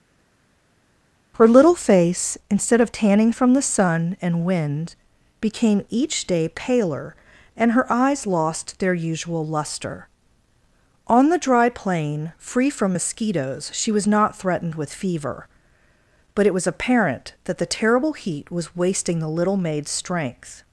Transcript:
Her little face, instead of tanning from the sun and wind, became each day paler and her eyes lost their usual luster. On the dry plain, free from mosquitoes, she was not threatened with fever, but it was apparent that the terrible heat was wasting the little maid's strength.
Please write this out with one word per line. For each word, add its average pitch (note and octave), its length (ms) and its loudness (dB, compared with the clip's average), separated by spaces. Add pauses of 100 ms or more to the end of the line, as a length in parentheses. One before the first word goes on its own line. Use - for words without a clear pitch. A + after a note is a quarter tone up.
(1400)
Her A3+ 120 8
little C#4+ 260 8
face, F3+ 640 2 (120)
instead A3 300 2
of A#3 140 2
tanning A3 400 2
from B3 220 4
the C#4 60 2
sun E3+ 600 0
and E3+ 240 -2
wind, D#3+ 500 -2 (460)
became G#3+ 480 0
each B3+ 380 -4
day E3 280 0
paler E3 580 -2 (440)
and A3+ 160 2
her B3 180 2
eyes C4+ 340 0
lost D#3+ 540 -4
their F#3 140 0
usual E3 520 -4
luster. D3+ 640 -8 (1000)
On B3 200 6
the F4 100 4
dry A#3+ 300 4
plain, D#3+ 680 -4
free B3+ 320 -2
from G3 240 -2
mosquitoes, D#3+ 840 -4
she - 180 -4
was G3+ 140 0
not G#3 320 2
threatened E3+ 380 -4
with D3+ 180 -8
fever, F3 540 -6 (880)
but G3+ 100 4
it F3+ 80 4
was - 140 -2
apparent F3+ 680 0 (120)
that F3 120 -4
the E3+ 80 -2
terrible B3+ 480 0
heat D3+ 380 -8
was F3 240 -8
wasting F3+ 440 -2
the D#3 80 -4
little F3 300 0
maid's D3+ 340 -4
strength. - 680 -8 (100)